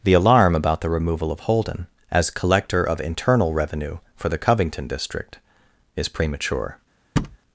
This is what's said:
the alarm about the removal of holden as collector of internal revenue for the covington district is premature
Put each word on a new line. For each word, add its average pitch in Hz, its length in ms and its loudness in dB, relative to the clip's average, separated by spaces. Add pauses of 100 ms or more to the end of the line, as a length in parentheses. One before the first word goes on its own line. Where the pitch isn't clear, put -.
the 95 100 4
alarm 95 420 6
about 78 260 0
the 82 80 -4
removal 82 420 -2
of 76 100 -8
holden 110 460 -2 (240)
as 85 200 0
collector 92 520 0
of 82 200 -2
internal 85 500 0
revenue 78 460 -4 (180)
for - 140 -4
the 80 80 -2
covington 87 480 0
district - 520 -10 (560)
is - 140 -4
premature 71 720 -4 (760)